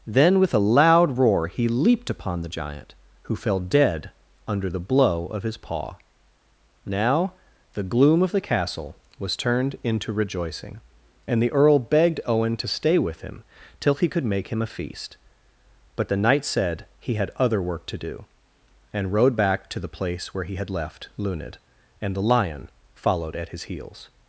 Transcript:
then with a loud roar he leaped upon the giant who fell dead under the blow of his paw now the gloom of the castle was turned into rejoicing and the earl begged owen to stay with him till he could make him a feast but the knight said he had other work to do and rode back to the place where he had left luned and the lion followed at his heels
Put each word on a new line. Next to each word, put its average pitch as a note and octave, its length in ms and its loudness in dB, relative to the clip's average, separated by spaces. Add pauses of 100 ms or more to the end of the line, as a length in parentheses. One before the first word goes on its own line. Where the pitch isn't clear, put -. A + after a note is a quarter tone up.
then D3 340 4
with F#3 140 2
a A#2+ 60 4
loud C#3+ 600 6
roar G2+ 300 4
he A#2 200 -2
leaped D#3+ 420 2
upon F2+ 320 -4
the E2 60 -6
giant D2 460 -8 (300)
who A2+ 120 -2
fell G2 240 0
dead F2+ 520 2 (360)
under G2 220 -2
the F2 100 -4
blow F#2 480 2
of G2+ 160 -8
his A2+ 140 -6
paw - 400 -8 (880)
now B2 480 0 (400)
the G2+ 100 -4
gloom C#3 380 4
of F#3 100 0
the G3 100 0
castle E2+ 540 -4 (220)
was G2 180 -4
turned B2+ 480 0
into A2 300 -2
rejoicing G2 680 -4 (480)
and A2+ 140 2
the A#2+ 100 2
earl D3 260 6
begged D3+ 480 2
owen A2+ 300 0
to - 120 -8
stay E3+ 300 0
with F2 240 -2
him - 220 -12 (360)
till C#3+ 160 2
he E3+ 120 0
could D3+ 160 -2
make G2 240 -2
him A2+ 140 -2
a A2+ 60 -4
feast - 500 -12 (800)
but G#2+ 120 -2
the G2+ 80 0
knight A#2+ 300 2
said F2+ 400 -2 (120)
he A#2 180 -4
had G2+ 200 -2
other A2 260 0
work F2 260 -6
to - 100 -10
do D2+ 280 -10 (680)
and G2 180 -2
rode A2+ 240 4
back G2 340 0
to G#2+ 100 -6
the F2+ 80 -6
place F2 460 -6
where F#2 120 -6
he F#2+ 100 -8
had F#2 140 -6
left E2 480 -8
luned F2+ 400 -6 (420)
and G2 160 -4
the G2 60 -2
lion G2 480 0 (240)
followed F2 420 -2
at E2 140 -6
his - 140 -12
heels - 460 -12 (180)